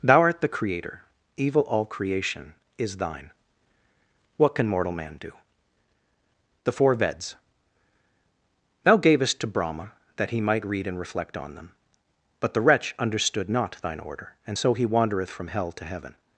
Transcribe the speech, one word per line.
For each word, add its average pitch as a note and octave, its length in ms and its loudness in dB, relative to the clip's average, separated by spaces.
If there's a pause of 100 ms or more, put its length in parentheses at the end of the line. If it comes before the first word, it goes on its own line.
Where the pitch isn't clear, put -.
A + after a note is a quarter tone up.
Thou C3+ 180 8
art E3 200 2
the D3 60 0
Creator; - 540 -4 (360)
evil C#3+ 240 2
all A2 240 0
creation F#2+ 680 -4 (240)
is G2 180 -4
Thine; D#2 320 -6 (1040)
what D3 200 2
can A#2 120 0
mortal F2+ 240 0
man D#2 280 -10
do? E2 140 -14 (1300)
The B2 80 0
four C3+ 240 4
Veds E2+ 400 -4 (1500)
Thou G#3 140 8
gavest D3 440 4
to A#2 60 -2
Brahma F2 440 -4 (240)
that G2+ 160 -4
he A2+ 100 -2
might G#2+ 240 0
read G2 220 -4
and F2+ 100 -4
reflect F2 400 -6
on D2 160 -10
them, D#2+ 200 -18 (680)
But - 160 -4
the A2 60 2
wretch C#3 360 4
understood G#2+ 500 -2
not A2+ 360 -2
Thine D#2+ 160 -6
order, - 360 -12 (120)
and G#2 100 -6
so B2 180 2
he A#2+ 120 0
wandereth G#2+ 440 0
from F2 200 -10
hell F#2 240 -4
to - 120 -14
heaven. E2 300 -10 (220)